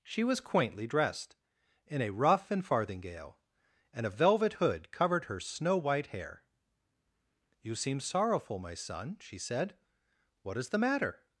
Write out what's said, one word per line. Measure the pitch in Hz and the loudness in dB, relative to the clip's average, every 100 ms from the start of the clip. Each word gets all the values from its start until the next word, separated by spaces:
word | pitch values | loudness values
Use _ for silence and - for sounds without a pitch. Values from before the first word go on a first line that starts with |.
She | - - | -4 0
was | 233 247 | 2 0
quaintly | - 185 117 101 113 | 2 2 2 -2 0
dressed | 147 135 - - _ _ _ _ _ _ | 2 2 0 -14 _ _ _ _ _ _
in | 147 | -2
a | 110 | -2
ruff | 101 147 185 - | 4 4 4 2
and | 196 | -4
farthingale, | 180 120 104 92 90 85 71 _ _ _ _ _ _ | 2 2 2 -6 -10 -12 -14 _ _ _ _ _ _
and | 117 | -4
a | 110 | -4
velvet | 101 170 214 214 | 4 4 6 2
hood | - 165 85 - | 2 0 0 -8
covered | - 175 175 | 0 2 2
her | - 95 | -2 -8
snow | - - 160 190 | -8 -4 0 0
white | 143 143 147 | 0 -2 -2
hair. | 98 78 - _ _ _ _ _ _ _ _ _ _ _ _ | -8 -10 -14 _ _ _ _ _ _ _ _ _ _ _ _
'You | 113 | -8
seem | 110 139 135 | -4 -2 -2
sorrowful, | - 180 226 180 - 98 | -2 0 2 2 0 -6
my | 90 | -6
son,' | 85 - 85 120 214 | -10 -8 -8 -8 -10
she | - 92 | -12 -12
said. | - 120 190 - _ _ _ _ _ _ | -4 -2 -2 -6 _ _ _ _ _ _
'What | 95 107 | -6 -6
is | 127 | -2
the | 208 | 0
matter? | 247 277 92 - _ _ | 2 0 -2 -6 _ _